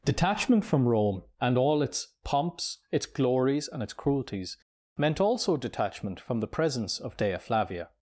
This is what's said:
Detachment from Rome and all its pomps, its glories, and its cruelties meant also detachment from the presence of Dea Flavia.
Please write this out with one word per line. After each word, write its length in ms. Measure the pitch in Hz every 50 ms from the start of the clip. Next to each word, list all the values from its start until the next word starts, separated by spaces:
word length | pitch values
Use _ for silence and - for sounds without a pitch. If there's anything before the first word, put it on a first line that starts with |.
| -
Detachment 600 | 139 123 - - 185 208 - - - 240 214 -
from 220 | - - 139 123
Rome 340 | 120 117 110 107 104 98 92 - - _ _
and 200 | 127 123 127 123
all 240 | 127 143 151 151 147
its 320 | - - - - _ _ _ _
pomps, 560 | - - 139 156 175 - - - - - _ _ _
its 140 | - 147 -
glories, 640 | - - - 131 123 127 131 127 135 139 147 143
and 160 | - - 143 110
its 100 | - -
cruelties 640 | - - 143 139 139 127 - 104 98 92 87 - _ _ _ _ _ _ _ _
meant 240 | - 147 156 156 -
also 360 | 190 208 247 233 - - 170
detachment 640 | 135 - 110 - - 110 98 - - - 98 92 -
from 200 | - - 123 113
the 80 | 107
presence 520 | - - - 160 160 127 123 107 98 - -
of 160 | - 117 -
Dea 200 | - 110 101 92
Flavia. 540 | 87 - - 117 110 104 90 95 85 85 - _ _ _ _